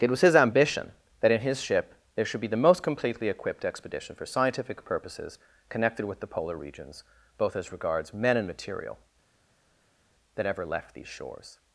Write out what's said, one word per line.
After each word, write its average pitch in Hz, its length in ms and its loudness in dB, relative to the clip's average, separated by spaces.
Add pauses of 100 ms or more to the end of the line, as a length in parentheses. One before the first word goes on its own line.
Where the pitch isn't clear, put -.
It 120 80 4
was 127 120 2
his 175 140 8
ambition 135 580 6 (260)
that 113 100 6
in 113 120 4
his 131 200 -2
ship - 320 0 (220)
there 107 100 0
should 107 160 -6
be 113 60 -4
the 110 100 -2
most 175 240 6
completely 120 480 -2
equipped - 340 -6
expedition - 520 -8
for - 100 -10
scientific 131 580 -2
purposes - 540 -6 (320)
connected 113 360 0
with 98 140 -6
the 104 80 -8
polar 85 300 -4
regions, 73 480 -14 (340)
both 104 200 -2
as 92 160 -6
regards 82 420 -4
men 120 220 2
and 110 100 0
material, 87 540 -10 (1400)
that 101 100 -2
ever 95 180 -2
left 82 300 -6
these - 140 -16
shores. - 500 -14 (160)